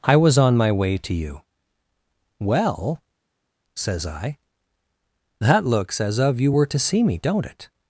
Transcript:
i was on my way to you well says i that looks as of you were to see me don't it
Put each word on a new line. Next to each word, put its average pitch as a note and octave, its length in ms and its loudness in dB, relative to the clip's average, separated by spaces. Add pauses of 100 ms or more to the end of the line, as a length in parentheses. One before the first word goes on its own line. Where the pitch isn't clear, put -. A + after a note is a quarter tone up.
i C#3 140 4
was D#3 180 4
on B2+ 220 4
my A2 140 2
way G2 260 0
to - 160 -8
you D2+ 280 -8 (960)
well C3+ 640 -2 (720)
says E2+ 300 -4
i D#2+ 320 -8 (1040)
that D3+ 240 4
looks A2 340 -2
as G#2 200 -2
of C3 200 0
you C3+ 140 0
were C#3+ 160 2
to C#3+ 120 -4
see A3+ 260 0
me F#2+ 140 0
don't F#3+ 260 -2
it - 240 -16 (200)